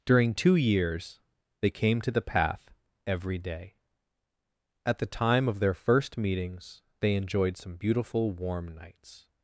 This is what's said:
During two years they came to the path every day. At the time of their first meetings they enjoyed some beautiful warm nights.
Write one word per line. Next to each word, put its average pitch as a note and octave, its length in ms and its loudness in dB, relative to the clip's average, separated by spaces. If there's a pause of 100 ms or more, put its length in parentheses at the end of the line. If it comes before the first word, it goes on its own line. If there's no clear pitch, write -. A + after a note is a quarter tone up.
During A#2+ 280 4
two F3+ 220 4
years F#2+ 640 0 (420)
they G#2 80 2
came A2 320 0
to B2 100 -4
the A2+ 100 0
path - 480 -2 (360)
every F#2 320 -4
day. F2 380 -10 (1080)
At A#2+ 120 0
the A2 80 -4
time B2 420 2
of G2+ 120 -2
their G2 140 2
first B2+ 440 0
meetings F2+ 640 -4 (180)
they G#2 160 2
enjoyed F#2 400 0
some F2 200 -14
beautiful A2+ 560 0
warm F2 440 -6
nights. - 540 -20 (140)